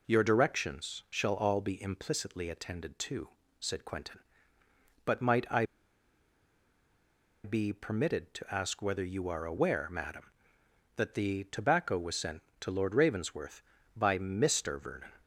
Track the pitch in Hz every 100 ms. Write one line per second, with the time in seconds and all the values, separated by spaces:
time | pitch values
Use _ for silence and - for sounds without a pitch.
0 | - 113 107 110 143 - 85 69 - -
1 | _ - 110 101 104 101 101 95 98 92
2 | - - - 90 85 85 - 90 80 -
3 | - 127 - _ _ _ - - - 76
4 | - - _ _ _ _ _ _ _ _
5 | - 113 123 120 - 120 110 _ _ _
6 | _ _ _ _ _ _ _ _ _ _
7 | _ _ _ _ 101 110 104 104 - 107
8 | 160 90 - - - 98 92 - 101 98
9 | 92 95 90 80 82 82 180 98 80 85
10 | 73 - - _ _ _ _ _ _ -
11 | 110 - 101 98 98 - 110 170 - 92
12 | 85 - 87 78 _ _ - 95 95 110
13 | 160 98 82 - 73 - _ _ _ 113
14 | 104 95 95 98 151 - - 71 69 67
15 | - -